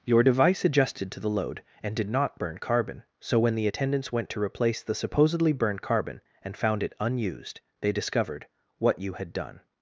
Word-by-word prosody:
Your 120 -1 +6
device 135 +10 +5
adjusted 135 - +2
to - - -9
the 105 - -2
load 105 -3 -3 0.2
and 105 +1 -4
did 105 -2 -1
not 135 +3 0
burn 80 -2 -5
carbon. 120 -2 -1 0.2
So 115 - +1
when 115 0 +3
the 110 -1 +1
attendants 135 +5 -1
went 120 -1 -2
to 105 - -4
replace 115 +3 0
the 110 - -2
supposedly 155 +5 +3
burned 110 -8 -1
carbon - - -1 0.2
and 95 +1 -8
found 110 -1 0
it - - -4
unused, 115 -4 -3 0.2
they 105 - +1
discovered - - -2 0.3
what - - +2
you 95 -1 -5
had 95 -3 -9
done." - - -7
115 Hz, 195 wpm, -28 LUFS, 105-130 Hz, 0.3 s, Your